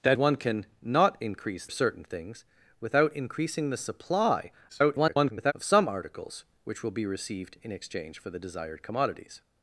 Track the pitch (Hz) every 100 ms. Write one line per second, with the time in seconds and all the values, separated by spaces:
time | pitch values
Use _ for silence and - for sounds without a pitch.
0 | 143 127 143 139 120 110 - _ - 139
1 | 190 - 113 95 110 90 - - 123 -
2 | 82 90 85 117 _ _ _ _ 113 143
3 | 151 151 123 - 160 - 147 127 - -
4 | - 180 220 104 87 _ _ - 147 135
5 | 156 143 143 110 139 - - 202 165 98
6 | 82 - 90 - _ _ - 107 113 101
7 | 104 95 - 98 92 - 113 95 - 98
8 | 80 - 98 87 90 85 80 80 - 117
9 | 131 85 - - _ _